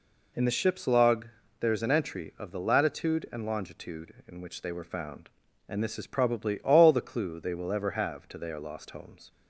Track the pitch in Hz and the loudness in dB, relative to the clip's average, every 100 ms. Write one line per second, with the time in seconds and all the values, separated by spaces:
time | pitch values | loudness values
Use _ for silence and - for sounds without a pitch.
0 | _ _ _ - 123 - 185 180 - 120 | _ _ _ 0 0 2 0 0 2 6
1 | 120 113 117 _ _ _ 117 107 113 151 | 6 4 -4 _ _ _ 0 0 2 0
2 | 139 95 - - 98 92 98 127 147 - | 0 -8 -10 -10 -8 -4 2 2 2 -2
3 | 165 160 - 120 110 107 95 82 - 80 | -2 -2 -4 -8 -4 -4 -6 -10 -10 -10
4 | 82 - - 90 90 - 90 87 82 90 | -12 -18 -16 -12 -12 -8 -8 -8 -6 -8
5 | 76 69 - _ _ _ - 104 110 - | -8 -10 -18 _ _ _ -8 -4 -4 -6
6 | - - 123 117 110 104 131 156 165 131 | -6 0 0 0 -2 -2 6 8 8 6
7 | - 120 95 82 90 87 90 101 98 107 | -2 -4 -4 -4 -4 -4 -2 -2 -2 -2
8 | 92 71 - 85 82 78 76 78 - 78 | -4 -4 -12 -8 -6 -6 -8 -10 -12 -14
9 | 78 92 - _ | -14 -18 -20 _